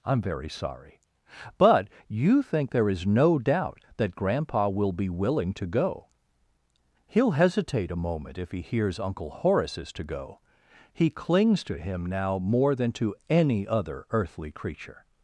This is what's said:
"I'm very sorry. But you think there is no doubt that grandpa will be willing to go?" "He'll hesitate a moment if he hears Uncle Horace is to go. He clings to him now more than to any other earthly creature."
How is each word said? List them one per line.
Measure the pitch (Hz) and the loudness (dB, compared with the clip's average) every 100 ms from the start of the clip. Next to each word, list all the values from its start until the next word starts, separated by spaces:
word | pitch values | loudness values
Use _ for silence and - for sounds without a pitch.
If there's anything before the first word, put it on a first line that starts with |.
"I'm | - 127 | 0 0
very | 95 71 76 | 0 -4 -6
sorry. | - 71 64 - _ _ _ _ - - - | -8 -8 -8 -18 _ _ _ _ -18 -18 4
But | 202 143 101 - _ | 6 6 2 -14 _
you | 107 156 277 | 0 4 4
think | 269 156 139 | 2 -2 0
there | 123 104 | 2 2
is | 92 92 | 2 2
no | 107 160 156 | 4 4 4
doubt | 117 165 147 - _ - | 2 0 -2 -10 _ -4
that | 107 - | -4 0
grandpa | 95 127 156 110 101 | 0 0 0 0 0
will | 98 101 | 2 0
be | 87 98 | 0 -2
willing | 87 101 147 90 | 0 0 0 -2
to | - 90 | -4 -2
go?" | 107 185 - - _ _ _ _ _ _ _ _ _ _ | -2 -2 -4 -14 _ _ _ _ _ _ _ _ _ _
"He'll | 208 254 | 2 2
hesitate | 143 180 208 170 123 85 | 4 4 2 -2 -2 -2
a | 87 | -2
moment | 85 80 71 - | -4 -4 -8 -8
if | 90 | -6
he | 92 | -8
hears | - 117 104 87 | -4 -2 0 -2
Uncle | 95 - 78 | -6 -6 -10
Horace | - 175 190 80 - | -2 0 2 0 -8
is | 80 | -12
to | - | -12
go. | 82 73 - - _ _ _ - - | -8 -8 -10 -18 _ _ _ -20 -20
He | - 165 | 0 0
clings | - - 175 226 202 | 0 0 4 4 2
to | - 78 | 0 -8
him | 87 92 87 | -6 -4 -4
now | 95 95 95 | -2 -2 -2
more | 92 120 139 131 | 0 2 2 0
than | 120 | -2
to | - 113 - _ | -2 -4 -4 _
any | 165 151 107 98 | 2 2 0 0
other | 110 80 67 - | -2 -2 -10 -2
earthly | 113 92 - 78 | -2 -2 -6 -12
creature." | - 95 76 - - _ _ | -8 -8 -8 -16 -20 _ _